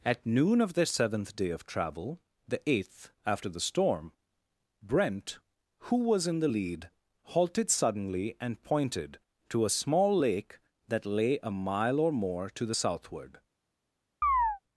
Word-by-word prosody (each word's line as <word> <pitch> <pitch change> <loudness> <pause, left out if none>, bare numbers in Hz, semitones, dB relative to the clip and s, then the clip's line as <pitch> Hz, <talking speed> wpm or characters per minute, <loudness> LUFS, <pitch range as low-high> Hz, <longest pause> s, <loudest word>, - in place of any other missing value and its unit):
At 120 0 0
noon 150 - +5
of 215 -6 0
their 170 -1 +3
seventh 110 -4 0
day 95 -5 -1
of 80 - -8
travel, - - -5 0.3
the - - -3
eighth - - -1
after - - -1
the - - -11
storm, 80 0 0 0.7
Brent, 100 0 0 0.5
who 245 - +2
was 225 -7 +3
in 170 -2 0
the 160 - +3
lead, 90 - -3 0.3
halted 180 +6 +1
suddenly 100 0 +1
and 120 -2 -6
pointed 130 - -2 0.3
to 115 -2 +2
a - - 0
small 190 - +4
lake - - 0 0.3
that 110 -1 -2
lay 110 +7 +1
a 110 - -5
mile 100 +7 0
or 165 +1 +3
more 95 -5 -2
to 120 - -6
the 115 -1 -1
southward. - - -3
115 Hz, 145 wpm, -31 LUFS, 100-160 Hz, 0.7 s, noon